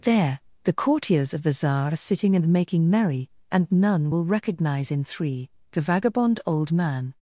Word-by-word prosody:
There 190 - +2 0.2
the 180 - +1
courtiers 185 - +1
of 160 -2 -6
the 155 - +2
Tsar 140 0 +1
are - - -1
sitting 195 +3 +3
and 170 -3 +2
making 175 -1 +2
merry, 175 -11 +1 0.2
and 180 -3 +1
none 185 -5 +2
will 170 +2 0
recognize 165 - -2
in 140 -1 -2
three 135 -4 -6 0.2
the 170 - -2
vagabond 230 +8 +1
old 155 -1 -2
man. 140 -7 -2
165 Hz, 170 wpm, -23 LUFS, 145-195 Hz, 0.2 s, sitting